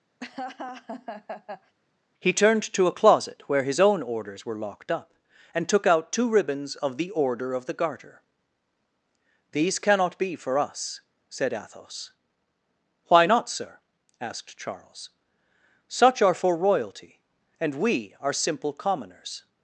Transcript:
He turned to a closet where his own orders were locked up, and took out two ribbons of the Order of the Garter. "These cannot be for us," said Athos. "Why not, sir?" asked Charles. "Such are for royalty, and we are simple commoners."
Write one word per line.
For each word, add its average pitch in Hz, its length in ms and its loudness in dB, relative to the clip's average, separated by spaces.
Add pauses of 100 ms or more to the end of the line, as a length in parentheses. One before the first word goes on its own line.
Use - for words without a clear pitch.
(2250)
He 185 140 2
turned 214 300 4 (100)
to 185 140 2
a 170 60 2
closet - 540 4
where 139 180 0
his 139 160 -2
own 196 220 4
orders 107 440 -10
were 110 120 -8
locked 104 320 -12
up, 160 240 -6 (400)
and 170 140 -2
took 202 180 2
out 165 260 2
two 240 180 -2
ribbons 143 460 0
of 131 220 -4
the 175 120 -4
Order 127 440 -2
of 127 120 -6
the 165 80 -8
Garter. - 480 -6 (1300)
"These 170 260 -2
cannot 190 400 2
be 190 160 -4
for 131 240 -4
us," - 440 -6 (260)
said 131 240 -4
Athos. - 600 -14 (960)
"Why 170 180 8
not, 214 240 2
sir?" - 320 -12 (400)
asked - 360 -12
Charles. - 540 -12 (760)
"Such 247 360 4
are 185 120 4
for 180 220 0
royalty, 160 640 -2 (380)
and 151 160 -4
we 143 460 -2
are 139 120 -2
simple 147 400 -4
commoners." 143 720 -8 (200)